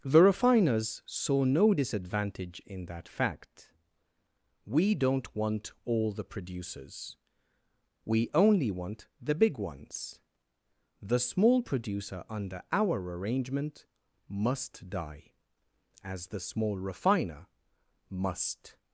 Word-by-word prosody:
The 155 +5 +9
refiners 190 - +5
saw 140 -3 +1
no 175 +11 +5
disadvantage 100 - -3
in 95 -3 -9
that 85 -1 -11
fact. - - -4 0.9
"We 190 +9 +3
don't 130 - 0
want 110 0 -2
all 110 -3 0
the - - -6
producers. 90 -7 -9 0.9
We 110 +1 +1
only 180 - +6
want 95 +4 -8
the 150 - 0
big 220 - +3
ones. 75 -8 -8 0.8
The 120 +5 +1
small 215 - +4
producer 100 - -5
under 100 -4 -7
our 205 -3 +2
arrangement 125 +11 -4 0.4
must 105 -1 -3
die, 80 -6 -8 0.7
as 95 -2 -7
the 100 +1 -7
small 105 +3 -2
refiner 95 - 0 0.6
must." 95 -1 -3
110 Hz, 105 wpm, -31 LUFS, 95-140 Hz, 0.9 s, The